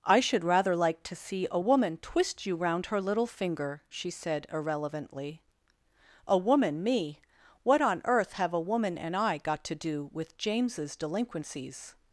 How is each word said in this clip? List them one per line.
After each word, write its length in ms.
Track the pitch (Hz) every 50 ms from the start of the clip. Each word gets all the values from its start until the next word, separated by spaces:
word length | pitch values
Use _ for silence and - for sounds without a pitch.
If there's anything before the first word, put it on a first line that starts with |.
| -
"I 140 | 170 190 247
should 240 | 254 - - 202 165
rather 320 | 170 180 185 196 190 175
like 280 | 170 170 165 165 _ _
to 120 | - 175
see 320 | - - - 196 185 185 -
a 80 | -
woman 400 | 175 180 220 269 277 233 170 160
twist 480 | - - - - 330 359 - - - -
you 100 | 196 180
round 300 | 165 180 170 165 175 180
her 160 | - 220 202
little 260 | 190 196 208 226 240
finger," 560 | 233 - - 196 180 165 151 147 143 143 147 _ _
she 200 | - - - 180
said 380 | - - - 170 156 147 - -
irrelevantly. 960 | - 156 151 156 151 147 151 147 151 151 135 - - 139 139 143 156 160 _ _ _ _ _ _ _ _ _ _ _ _ _ - - - _
"A 120 | - 196
woman 440 | 185 185 220 277 294 240 160 143 156
me? 380 | 180 233 262 233 165 147 147 - _ _ _ _ - - _ _ _
What 180 | 233 269 294
on 200 | 294 233 185 - -
earth 260 | - 247 233 190 - -
have 200 | - 185 170 175
a 80 | 170
woman 360 | 165 180 220 240 220 190 175
and 160 | - - 165 175
I 260 | 190 220 214 165 147
got 260 | _ 156 151 151 _
to 100 | - 165
do 340 | 147 - 160 151 147 143 139 -
with 240 | 160 160 - -
James's 580 | - - 214 214 233 247 240 - - 151 147 -
delinquencies?" 1000 | - 160 151 165 208 240 240 - 165 147 - - 143 131 131 127 - - - - _ _ _